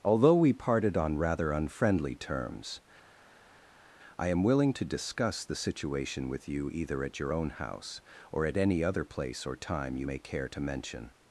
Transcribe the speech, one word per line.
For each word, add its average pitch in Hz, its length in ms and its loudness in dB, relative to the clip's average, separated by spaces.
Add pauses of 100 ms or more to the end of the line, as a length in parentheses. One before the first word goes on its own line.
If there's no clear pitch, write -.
Although 117 320 8
we 165 160 6
parted 110 460 2
on 78 220 2
rather 82 320 2
unfriendly 76 640 2
terms, - 680 -8 (1400)
I 87 80 0
am 90 160 4
willing 139 300 6
to - 120 -2
discuss - 580 -4
the - 120 -4
situation 69 760 -4
with 65 180 -6
you 71 220 -4
either 73 340 -4
at 69 160 -8
your 73 140 -2
own 80 200 0
house - 500 -10 (320)
or 78 120 0
at 78 120 0
any 95 260 2
other 90 220 0
place - 400 -8
or 65 100 -4
time 67 400 -4
you 67 120 -4
may 67 140 -4
care 67 300 -6
to - 120 -8
mention. 64 520 -6 (180)